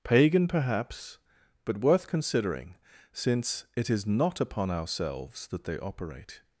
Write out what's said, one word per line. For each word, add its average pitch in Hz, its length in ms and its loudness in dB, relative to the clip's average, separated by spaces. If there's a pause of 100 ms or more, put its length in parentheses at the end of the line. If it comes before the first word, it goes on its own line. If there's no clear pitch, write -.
"Pagan 156 440 6
perhaps, 127 720 -4 (460)
but 104 140 -2
worth 151 280 4
considering, 92 680 -2 (380)
since - 520 -2 (100)
it 117 140 -2
is 107 160 0
not 127 360 0
upon 98 300 -2
ourselves 76 760 -6
that - 180 -8
they 82 140 -4
operate." - 640 -10 (180)